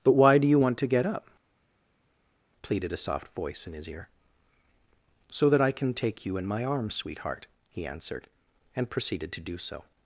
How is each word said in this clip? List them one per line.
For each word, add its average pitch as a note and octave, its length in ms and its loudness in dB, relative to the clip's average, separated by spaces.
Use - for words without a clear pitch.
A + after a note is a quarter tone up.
"But C3 100 8
why C3+ 240 8
do C#3+ 100 4
you D3 120 6
want B2+ 200 4
to C#3+ 80 -2
get B2+ 200 2
up?" - 240 -6
pleaded F#2+ 300 -2
a F2+ 60 -4
soft - 360 -6
voice D#2 340 -6
in E2 60 -12
his D#2 140 -12
ear. D#2 220 -14
"So D3 200 2
that C#3 120 4
I C3+ 100 2
can C3 220 -4
take - 320 -4
you F#2+ 120 -2
in F#2 80 -4
my G#2+ 180 -4
arms, C3 320 -4
sweetheart," - 540 -8
he E2+ 160 -8
answered, C#2 420 -10
and B2 140 -4
proceeded E2 440 -4
to - 60 -10
do E2+ 180 -10
so. - 280 -10